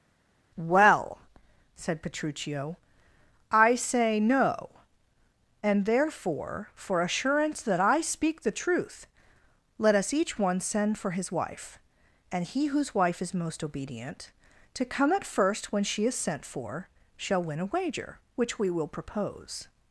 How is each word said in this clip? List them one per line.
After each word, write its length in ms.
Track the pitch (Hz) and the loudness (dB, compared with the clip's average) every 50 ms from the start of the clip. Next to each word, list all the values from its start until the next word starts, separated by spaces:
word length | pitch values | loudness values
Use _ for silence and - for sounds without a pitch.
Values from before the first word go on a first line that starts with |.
| _ _ _ _ _ _ _ _ _ _ _ - | _ _ _ _ _ _ _ _ _ _ _ -10
"Well," 600 | 165 165 175 190 208 208 175 139 - - - - - - _ - _ _ _ _ _ _ _ | -2 4 6 8 10 10 8 6 2 -6 -12 -16 -18 -20 _ -20 _ _ _ _ _ _ _
said 260 | - - - 165 156 | -8 -6 -6 -6 -4
Petruchio, 760 | - 165 - - - 156 147 - - 151 147 143 139 151 175 _ _ _ _ _ _ _ _ _ _ _ _ _ _ _ | -6 -10 -8 -6 -6 -6 -6 -6 -8 -6 -6 -6 -6 -8 -10 _ _ _ _ _ _ _ _ _ _ _ _ _ _ _
"I 240 | - 220 220 233 254 | 6 8 8 8 6
say 460 | 240 - - - 247 233 220 214 214 | 4 0 0 2 2 4 4 4 4
no, 640 | 214 220 269 269 226 156 - - - - - - _ _ _ _ _ _ _ _ _ _ _ _ _ _ _ _ - | 4 4 4 4 4 2 2 -2 -8 -16 -18 -20 _ _ _ _ _ _ _ _ _ _ _ _ _ _ _ _ 0
and 200 | 208 202 202 190 | 2 2 2 2
therefore, 840 | 220 226 254 294 311 - - - 185 151 - 80 - - 185 214 - _ | 4 4 2 2 0 -2 -6 -4 -4 -4 -4 -6 -6 -8 -8 -10 -12 _
for 260 | - - - 190 170 | -18 -6 -2 0 0
assurance 580 | 175 175 - - - 262 285 294 302 311 302 - | 0 0 -2 -2 0 0 2 2 0 0 -4 -6
that 180 | - 226 185 170 | -2 -2 0 2
I 220 | 190 208 254 320 | 4 4 4 2
speak 400 | 320 - - - 302 320 320 - | 0 -4 -4 -2 -2 -2 -2 -2
the 100 | - 220 | -4 -4
truth, 560 | - - - 349 359 302 - - - - - _ _ _ _ _ _ _ _ _ _ _ _ _ _ - | -4 -2 0 0 0 0 0 -4 -12 -20 -20 _ _ _ _ _ _ _ _ _ _ _ _ _ _ 2
let 160 | 214 214 208 | 4 4 4
us 180 | 202 190 - 277 | 4 2 0 0
each 240 | 294 339 - - - | -2 -2 -2 -2 0
one 220 | 202 180 180 185 | 0 0 0 -2
send 360 | 180 - - 208 208 214 214 | -4 -2 -2 -2 0 0 -2
for 140 | - - 196 | -2 -4 -4
his 220 | 170 196 175 - | -4 -4 -6 -4
wife, 480 | 185 156 110 - - - - - - - _ _ _ _ _ _ _ _ _ _ - | -4 -4 -4 -4 -8 -14 -16 -18 -18 -20 _ _ _ _ _ _ _ _ _ _ -4
and 100 | 180 175 | -4 -4
he 220 | - - 262 302 | -2 -2 -2 -2
whose 280 | 294 269 294 285 - - | 0 0 0 -2 0 0
wife 280 | 208 180 175 175 - | 2 2 2 0 -2
is 120 | 190 175 - | -6 -4 -4
most 300 | 180 170 160 - - 165 | -4 -4 -4 -6 -6 -8
obedient 680 | 151 - 143 135 143 120 113 117 139 - - - - _ _ _ - _ - - _ _ | -8 -6 -8 -8 -8 -10 -10 -10 -12 -12 -14 -18 -20 _ _ _ -20 _ -20 -20 _ _
to 100 | - 254 | -6 -6
come 300 | 247 - - 277 285 370 | -4 0 2 2 4 4
at 100 | 403 415 | 2 0
first 480 | - - - 196 190 220 - - - | -2 0 2 2 2 2 -2 -6 -4
when 140 | - 202 202 | -2 -2 0
she 200 | - - - 208 | -2 -2 0 -2
is 100 | 254 254 | -2 -2
sent 300 | - - 208 156 139 - | -2 -4 -4 -4 -6 -10
for 440 | - - 147 120 101 113 160 185 _ _ _ _ _ _ | -10 -10 -10 -8 -8 -8 -10 -10 _ _ _ _ _ _
shall 260 | - - - 202 185 | -12 -4 -2 0 0
win 180 | 175 160 143 156 | 0 -2 -4 -6
a 40 | 185 | -4
wager 540 | 196 - 359 392 320 - - - - - - _ _ _ | -2 -2 -2 -2 -2 -4 -6 -10 -10 -16 -20 _ _ _
which 240 | - 240 240 - - | -2 -2 -2 0 -2
we 100 | 208 185 | -2 0
will 200 | 175 170 151 - | 0 -2 -4 -4
propose." 800 | - - - - - 214 202 147 - - 80 - - - - - _ _ _ _ | -6 -12 -12 -6 -6 -4 -4 -4 -6 -12 -16 -14 -14 -14 -16 -18 _ _ _ _